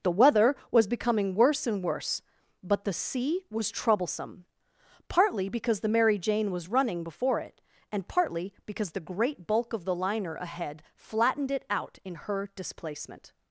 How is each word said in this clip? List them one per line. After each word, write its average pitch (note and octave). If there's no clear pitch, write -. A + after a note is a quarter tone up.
The F#3
weather A3
was A3
becoming G#3
worse C4
and G3+
worse, D3+
but F#3+
the G3
sea C#4+
was A3
troublesome; E3+
partly C4+
because G#3+
the A3
Mary A3
Jane G#3
was F3
running G#3
before F#3
it -
and G3+
partly F#3+
because G3+
the -
great F3+
bulk A3+
of F#3
the F3+
liner F#3
ahead D#3
flattened B3+
it C#4
out D#3+
in F3+
her G3
displacement. -